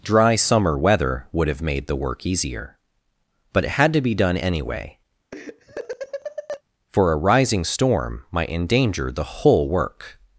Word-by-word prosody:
Dry 110 +2 +4
summer 100 - +3
weather 65 -1 +1
would 80 -1 -1
have 75 0 -4
made 70 -3 -4
the - - -4
work 65 -3 -6
easier; 85 -8 -4 0.7
but - - +2
it - - -4
had 155 +3 +3
to 155 - +3
be 120 -4 -1
done 90 -3 +1
anyway, 90 -4 -5 1.9
for 95 -5 +3
a 80 - 0
rising 115 - +3
storm 85 - -1
might - - -3
endanger 85 - -1
the - - -5
whole 70 - +2
work. - - -5
85 Hz, 145 wpm, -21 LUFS, 70-110 Hz, 1.9 s, Dry